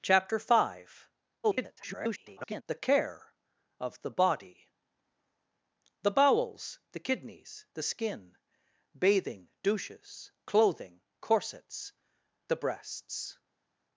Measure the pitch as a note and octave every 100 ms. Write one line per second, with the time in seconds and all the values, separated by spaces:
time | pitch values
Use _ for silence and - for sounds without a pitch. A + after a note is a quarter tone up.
0 | - F#3+ F#3+ G#3+ - A#3 B2+ F2+ F2+ -
1 | - _ _ _ A3 G3+ G3+ - - F3+
2 | A#3 G#3 - F#3+ - G3 - - - C4+
3 | A2 E2+ - _ _ _ _ _ B2+ -
4 | C#3 A#2+ F#3 C#3+ F#2 F2+ _ _ _ _
5 | _ _ _ _ _ _ _ _ _ _
6 | G3+ G3+ C#4+ G3+ A2 F2+ - - _ -
7 | - A#3 B2+ F2+ - - - - D3+ -
8 | A3 C3+ F2+ _ _ _ _ _ _ C3
9 | F#3 G3+ C#3+ G2+ F2+ _ G3 G#3+ - G2
10 | - - - _ - G#3+ G#3+ D#3 F#2 F2+
11 | _ _ - A3 - F#2+ _ - - _
12 | _ _ _ _ - D#3+ C#3 G#2+ - -
13 | _ - - - _ _ _ _ _